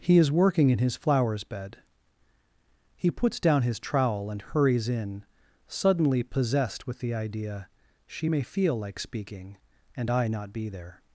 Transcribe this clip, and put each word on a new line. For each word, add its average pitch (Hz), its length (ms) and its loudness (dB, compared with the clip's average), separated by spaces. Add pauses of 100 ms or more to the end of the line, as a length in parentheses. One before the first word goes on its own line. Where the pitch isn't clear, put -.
He 175 140 6
is 151 140 6
working 165 400 4
in 117 80 2
his 123 160 2
flowers 123 480 0
bed. 98 340 -12 (1200)
He 175 140 2
puts - 280 -2
down 147 220 4
his 120 180 -2
trowel 107 520 -2
and 104 100 -6
hurries 127 480 2
in, 101 360 -4 (420)
suddenly 156 560 2
possessed 127 640 -2
with 123 120 -8
the 120 140 -4
idea 107 540 -6 (400)
"She - 200 -6
may 160 160 0
feel 147 380 0
like 101 220 -8
speaking, 98 580 -10 (380)
and 120 160 -2
I 123 180 2
not 104 240 -4
be 110 160 -4
there." 87 340 -12 (120)